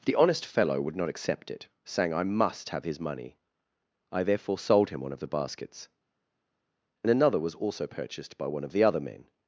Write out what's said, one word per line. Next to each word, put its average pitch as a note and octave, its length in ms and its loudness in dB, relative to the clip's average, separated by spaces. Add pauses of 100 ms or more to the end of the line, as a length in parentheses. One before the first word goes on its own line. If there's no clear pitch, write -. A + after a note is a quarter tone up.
The C3 100 2
honest D#3+ 300 4
fellow C#2+ 360 0
would D2+ 140 -4
not F2 140 -2
accept - 420 -6
it, - 160 -12 (180)
saying E2+ 280 0
I E2+ 100 0
must G2 460 0
have D2 140 -6
his D#2 160 -4
money. C2+ 380 -8 (760)
I F#2 120 0
therefore G2 340 0
sold G#2 320 6
him C#2 120 -6
one C2+ 120 -6
of C2+ 60 -12
the D2 80 -6
baskets, - 640 -6 (1120)
and A2+ 80 2
another B2 280 4
was E2 160 -2
also G2+ 320 -4
purchased - 500 -10
by C#2 100 -6
one C#2+ 180 -4
of C#2+ 80 -10
the G2+ 100 4
other E2+ 180 4
men. B1 280 -12 (180)